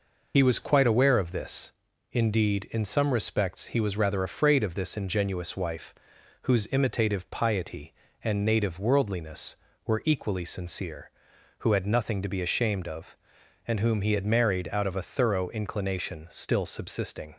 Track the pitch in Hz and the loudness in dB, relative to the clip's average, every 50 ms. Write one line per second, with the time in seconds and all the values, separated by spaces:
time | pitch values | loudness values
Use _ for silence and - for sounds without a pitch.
0 | _ _ _ _ _ _ - 139 135 127 120 - - - - 139 135 123 110 117 | _ _ _ _ _ _ 4 6 6 6 4 2 2 2 4 4 6 4 4 4
1 | 135 139 131 107 92 87 87 85 71 - - - - - _ _ _ _ _ _ | 4 4 4 2 0 -2 -4 -6 -4 -2 -2 -2 -4 -6 _ _ _ _ _ _
2 | _ _ - 123 113 110 104 113 107 104 101 98 - - - 113 107 - - 147 | _ _ 0 0 0 2 2 2 2 2 0 -2 -2 -4 -4 -2 -2 0 0 0
3 | 143 147 131 113 - - - - 101 90 - - - - - 120 107 104 98 104 | 2 2 0 0 0 0 0 0 -2 -2 -2 -6 -8 -2 -2 0 0 0 0 0
4 | 104 101 98 95 95 90 - - 151 147 151 135 110 92 82 98 92 - - 104 | 0 0 2 0 -2 -4 -2 0 2 4 4 4 2 0 -2 -2 -2 -2 -2 -2
5 | 98 92 - 107 101 98 95 90 85 - - 92 90 85 82 82 - - - _ | -2 0 0 0 0 0 -2 -2 -4 -4 -4 -2 -4 -4 -4 -6 -10 -16 -20 _
6 | _ _ - - - - - _ - - 127 117 101 - - 135 139 123 - - | _ _ -20 -20 -20 -20 -20 _ 0 2 2 2 2 2 2 2 2 2 2 0
7 | 110 104 104 95 - _ - - 120 113 110 95 87 - - 82 - - _ _ | 0 0 0 -4 -6 _ -4 -2 0 0 0 0 -4 -6 -10 -12 -12 -14 _ _
8 | _ _ _ _ - 113 104 101 101 110 110 110 101 95 85 87 98 117 135 143 | _ _ _ _ -2 -2 0 0 2 2 2 2 2 0 -2 -2 0 2 2 2
9 | 127 101 98 87 80 78 80 - - - - _ _ _ _ _ _ - 110 110 | 2 0 -4 -6 -6 -8 -6 -6 -6 -6 -8 _ _ _ _ _ _ -2 -2 0
10 | - 151 151 - - 107 95 92 85 - - - 90 87 - - 95 82 78 69 | 2 0 0 2 0 -2 -2 -2 -2 -2 -4 -4 -2 -2 -2 -2 -2 -6 -8 -12
11 | - - _ _ _ _ _ - _ _ _ _ - 120 104 98 92 101 110 120 | -16 -20 _ _ _ _ _ -20 _ _ _ _ 2 2 2 4 2 2 0 0
12 | - - 107 98 95 92 98 92 90 - - - 120 110 104 95 85 85 80 82 | 2 0 -2 -2 -2 -2 -2 -2 -2 -2 0 0 0 0 0 -2 -4 -6 -8 -8
13 | - - - _ _ _ _ _ - _ _ _ _ - 117 98 107 117 113 107 | -10 -14 -20 _ _ _ _ _ -20 _ _ _ _ -4 -2 0 2 2 2 2
14 | 98 107 104 101 95 104 113 120 120 107 95 92 90 - 101 104 101 98 87 95 | 2 2 0 0 2 2 2 2 2 2 0 0 -2 -2 -2 -2 -2 -2 -2 -4
15 | 90 - - - 127 113 101 92 92 87 - 110 107 - - 107 98 98 95 90 | -6 -4 -2 0 0 2 2 0 -2 -2 -4 -4 -4 -4 -4 -4 -2 -2 -2 -2
16 | - - 87 78 78 - - - - - 127 104 90 - - - 90 - - - | -4 -6 -8 -10 -10 -8 -6 -6 -2 0 0 0 0 -2 -4 -4 -2 -4 -2 0
17 | 107 - - - 78 78 78 | -2 -2 -2 -4 -10 -10 -12